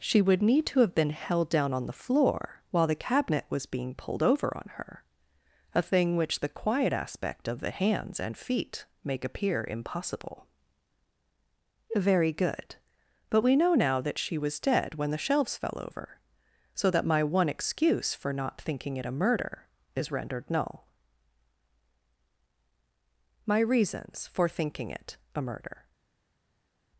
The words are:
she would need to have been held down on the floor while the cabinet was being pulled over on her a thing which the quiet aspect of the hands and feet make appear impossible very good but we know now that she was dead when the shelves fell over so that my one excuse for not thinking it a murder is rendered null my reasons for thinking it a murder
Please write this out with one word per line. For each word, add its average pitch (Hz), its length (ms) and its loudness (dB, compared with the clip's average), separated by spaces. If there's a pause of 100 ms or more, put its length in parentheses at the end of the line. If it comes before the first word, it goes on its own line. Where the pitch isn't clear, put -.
she - 160 4
would 190 220 4
need 262 240 4
to - 140 2
have 214 160 4
been 151 160 4
held 170 400 0
down 139 240 2
on 127 100 -2
the 123 80 -6
floor - 760 0
while 165 160 4
the 156 80 2
cabinet 240 540 0
was 143 160 -2
being 127 300 -6
pulled - 280 -6
over 226 340 2
on - 200 -12
her - 280 -12 (720)
a 170 80 2
thing 175 340 2
which 160 240 -2
the - 200 -6
quiet 196 340 0
aspect - 540 -6
of 120 140 -6
the - 100 -4
hands - 500 -2
and 113 160 -6
feet - 480 -6 (200)
make 135 200 -4
appear 139 420 -2
impossible - 840 -10 (1500)
very 180 380 4
good - 420 -2 (540)
but 220 100 4
we 254 160 4
know 349 180 4
now 135 280 2
that 147 160 -4
she - 180 -4
was 147 240 -4
dead 156 360 0
when 147 160 -2
the 151 120 -4
shelves 277 320 0
fell - 220 -6
over - 420 -12 (540)
so - 160 2
that 170 160 0
my 156 180 4
one 165 240 2
excuse - 680 0
for 139 200 -6
not 135 260 -6
thinking 139 380 -4
it 131 80 -6
a 120 60 -4
murder 190 540 -2 (300)
is 151 160 -4
rendered 123 380 -6
null - 400 -4 (2500)
my 214 140 2
reasons - 680 0
for - 200 0
thinking 151 440 -4
it - 260 -12 (180)
a 151 60 -2
murder - 460 -10 (1120)